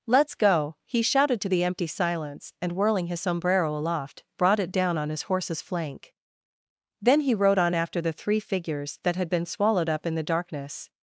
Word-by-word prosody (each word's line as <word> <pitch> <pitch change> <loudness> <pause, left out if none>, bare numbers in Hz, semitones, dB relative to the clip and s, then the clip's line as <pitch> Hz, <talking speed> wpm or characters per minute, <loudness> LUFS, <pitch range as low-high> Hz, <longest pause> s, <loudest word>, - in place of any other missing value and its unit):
"Let's 275 +5 +4
go," 160 -8 +2
he 235 -2 0
shouted 270 -1 +3
to 195 - -2
the 180 -2 +2
empty 180 0 -1
silence, 165 -3 -4
and 180 0 -3
whirling 195 0 +1
his 175 0 -5
sombrero 175 -3 +1
aloft, 150 -2 -4
brought 195 +4 +4
it 185 -2 -2
down 180 -2 +1
on 150 -1 -2
his 155 -1 -4
horse's 185 -4 -2
flank. 170 - -7 0.9
Then 265 +5 +6
he 270 -5 +2
rode 200 -1 +4
on 175 -1 +3
after 170 +1 -1
the 165 -1 -2
three 210 +7 0
figures 160 -8 -4
that 175 0 0
had 185 -2 -1
been 170 0 0
swallowed 185 -2 +1
up 155 +1 -2
in 165 - -1
the 160 -1 -2
darkness. 160 -4 -4
175 Hz, 195 wpm, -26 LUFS, 165-195 Hz, 0.9 s, Then